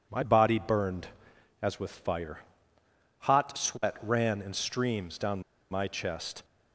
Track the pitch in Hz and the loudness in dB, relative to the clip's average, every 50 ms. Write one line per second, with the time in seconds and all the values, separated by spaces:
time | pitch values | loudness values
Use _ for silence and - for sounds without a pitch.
0 | _ _ - 120 127 110 113 110 110 110 117 110 92 - 110 104 101 95 92 87 | _ _ -6 -6 2 6 8 8 8 6 4 0 2 2 2 2 2 0 -2 -4
1 | 82 - - - - - - - _ _ _ _ - 101 - - 98 - - - | -8 -12 -16 -20 -20 -20 -20 -20 _ _ _ _ -2 -2 -2 -2 -8 -8 -8 -6
2 | - - 87 85 85 78 78 - - - _ _ _ _ _ _ _ _ _ _ | -4 -2 -2 -2 -4 -8 -10 -14 -16 -20 _ _ _ _ _ _ _ _ _ _
3 | _ _ _ _ - - 139 143 139 - - - - - - - - 101 - - | _ _ _ _ 4 4 4 4 4 0 -6 -6 -6 -4 -4 -2 -2 -2 -2 -4
4 | - 107 120 120 117 113 104 101 95 98 95 - - - - 127 123 123 113 104 | -2 0 2 4 4 2 0 -2 -6 -8 -6 -6 -6 -6 -2 -2 0 0 0 -2
5 | 92 85 - - - 101 101 95 90 _ _ _ _ _ 95 95 98 95 - - | -4 -8 -8 -4 -4 -2 -2 -4 -6 _ _ _ _ _ -4 -2 -2 -2 -4 -4
6 | - 95 82 73 - - - - - _ _ _ _ _ | -4 -4 -6 -6 -10 -12 -12 -14 -18 _ _ _ _ _